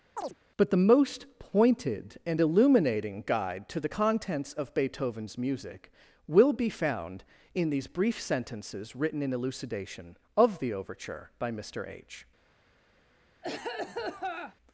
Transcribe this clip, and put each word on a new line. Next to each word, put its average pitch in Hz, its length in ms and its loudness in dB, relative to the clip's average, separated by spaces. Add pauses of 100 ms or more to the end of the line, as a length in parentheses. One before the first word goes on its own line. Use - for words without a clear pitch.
(560)
But - 140 2
the 190 60 4
most 233 500 6 (120)
pointed 196 840 0
and 165 160 0
illuminating 156 880 4
guide 98 440 -2
to 160 120 -6
the 147 80 -4
contents 202 680 -2
of - 220 -8
Beethoven's 123 640 -4
music 123 540 -6 (340)
will 220 260 8
be 226 180 -2
found 92 520 -4 (320)
in 170 160 0
these 135 160 -2
brief 208 340 -2
sentences 113 760 -6
written 151 260 -2
in 135 100 -2
elucidation 110 840 -6 (200)
of 220 220 6
the 123 140 -2
overture 95 680 -8
by 120 120 -2
Mister 107 360 -8
H. 90 400 -16 (2500)